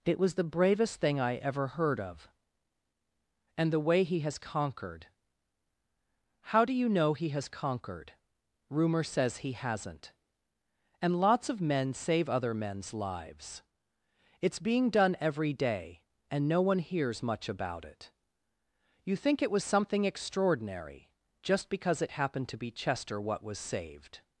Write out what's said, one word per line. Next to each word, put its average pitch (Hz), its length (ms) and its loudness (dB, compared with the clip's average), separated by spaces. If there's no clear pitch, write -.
It 175 140 2
was 180 160 2
the 165 240 -2
bravest 196 420 4
thing 143 200 2
I 123 160 2
ever 139 320 -2
heard 143 320 0
of! 90 280 -8
And 160 160 2
the 156 140 2
way 170 180 6
he 175 180 0
has 185 180 -4
conquered?" 110 680 -4
"How 226 240 4
do 262 80 -2
you 247 160 2
know 160 240 4
he 160 160 -2
has 139 180 -4
conquered? 117 680 -6
Rumor 165 360 2
says 127 420 0
he 135 60 -2
hasn't. 110 640 -6
And 175 180 2
lots 214 280 4
of 226 120 -2
men 135 320 2
save 165 340 0
other 120 280 0
men's 101 400 -6
lives; 87 680 -8
it's 175 260 -2
being 240 220 4
done 190 300 4
every 151 340 0
day, 95 500 -2
and 147 180 0
no 175 140 4
one 190 160 4
hears 151 420 -2
much 113 260 -2
about 90 380 -6
it. - 240 -18
You 190 100 0
think 285 280 0
it 233 80 0
was 196 120 2
something 202 420 2
extraordinary, 110 1040 -2
just - 260 0
because 180 320 0
it - 160 -4
happened 135 320 -2
to - 80 -10
be 117 140 -6
Chester 110 500 -4
what 104 220 -2
was 104 160 -8
saved. 82 640 -8